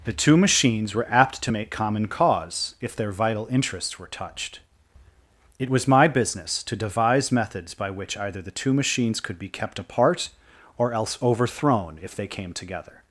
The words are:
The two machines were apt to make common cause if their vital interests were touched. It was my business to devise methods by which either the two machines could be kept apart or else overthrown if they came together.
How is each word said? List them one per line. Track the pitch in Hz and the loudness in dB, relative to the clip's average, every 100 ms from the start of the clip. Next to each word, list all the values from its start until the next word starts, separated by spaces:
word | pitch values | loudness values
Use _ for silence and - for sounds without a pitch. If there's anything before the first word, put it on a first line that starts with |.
The | - | -6
two | 101 - | 0 6
machines | 160 196 - 127 110 107 | 6 6 4 2 2 -2
were | 107 117 | -4 2
apt | 107 - - | 4 4 2
to | - | -4
make | 110 110 | -2 -4
common | - 107 107 107 | -4 -2 0 -2
cause | - 170 98 80 - - - | 2 4 4 -2 -8 -8 -8
if | 127 | -8
their | - 107 | -4 -6
vital | 95 110 107 113 | 0 0 0 0
interests | 127 - 92 - - | 0 0 -6 -8 -10
were | 90 | -14
touched. | - 87 - - - _ _ _ - - _ _ _ _ _ | -12 -12 -10 -12 -12 _ _ _ -20 -20 _ _ _ _ _
It | 131 | 0
was | 131 - | 0 6
my | 131 156 | 6 6
business | 131 110 98 80 - | 4 0 -4 -8 -8
to | - | -6
devise | 101 110 113 113 131 131 | -6 -4 0 2 2 2
methods | 123 107 98 82 | 0 0 -6 -12
by | - 98 | -8 -8
which | 98 95 | -6 -10
either | 101 101 95 | -8 -8 -8
the | 92 | -10
two | - 139 | -4 0
machines | 135 131 - 117 110 | 0 0 0 0 -2
could | - 87 | -6 -10
be | 98 | -10
kept | - 110 - | -6 -6 -8
apart | 95 - 131 175 - _ _ - - - | -6 2 4 4 -6 _ _ -20 -20 -2
or | 120 | 0
else | 117 110 - | 0 -4 0
overthrown | 123 113 120 - 147 113 82 78 | 0 2 0 2 2 2 0 -12
if | 90 | -12
they | - 101 | -10 -8
came | - 90 | -8 -10
together. | 85 92 90 - - _ | -10 -10 -10 -12 -20 _